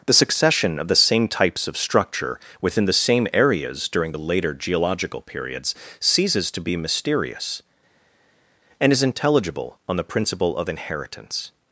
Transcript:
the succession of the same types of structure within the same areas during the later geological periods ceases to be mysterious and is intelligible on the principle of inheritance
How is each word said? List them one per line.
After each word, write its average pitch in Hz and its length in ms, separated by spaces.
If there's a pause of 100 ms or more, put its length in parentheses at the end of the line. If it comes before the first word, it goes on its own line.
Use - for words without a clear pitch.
the 135 60
succession 123 640
of 80 80
the 92 80
same 113 320
types - 400
of - 100
structure - 640 (200)
within 98 260
the 92 80
same 120 400
areas 80 540
during 82 260
the 78 140
later 85 280
geological 85 680
periods 65 540 (240)
ceases 175 520
to 90 100
be 87 160
mysterious 82 840 (1200)
and 139 100
is 131 120
intelligible 101 840
on 90 100
the 85 140
principle 92 460
of 87 140
inheritance - 840 (180)